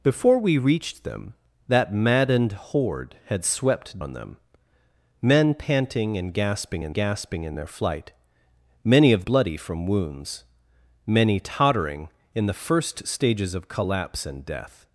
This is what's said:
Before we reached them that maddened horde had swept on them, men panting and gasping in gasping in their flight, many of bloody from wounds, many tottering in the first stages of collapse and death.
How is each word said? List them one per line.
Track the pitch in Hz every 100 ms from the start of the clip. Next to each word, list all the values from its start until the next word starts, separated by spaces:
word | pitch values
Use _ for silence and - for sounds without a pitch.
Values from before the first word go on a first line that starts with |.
Before | - - 247 254
we | 214 147
reached | 131 160 - -
them | - 53 - - _ _ -
that | 123 110
maddened | 104 113 127 135 127 117
horde | 98 - 143 120 67 64 - -
had | 101
swept | - - 131 127 - 95
on | 71
them, | 62 52 - _ _ _ _ _ _ _ _
men | 120 147 151
panting | 147 - 139 131 123 107 104
and | 90
gasping | 90 101 101 - 90
in | 80
gasping | 104 104 101 - 87
in | 80
their | 76 73
flight, | - 101 76 - _ _ _ _ _ _ _
many | 113 131 147
of | 107
bloody | 92 131 98 80
from | - 82 87
wounds, | 101 80 69 69 - _ _ _ _ _ _ -
many | 110 110 98
tottering | - - 143 117 76 73 78 _ _
in | 113 104
the |
first | 101 - 165 - - -
stages | - 127 107 95
of | 90 -
collapse | - 95 95 85 - -
and | 69
death. | 69 71 - - _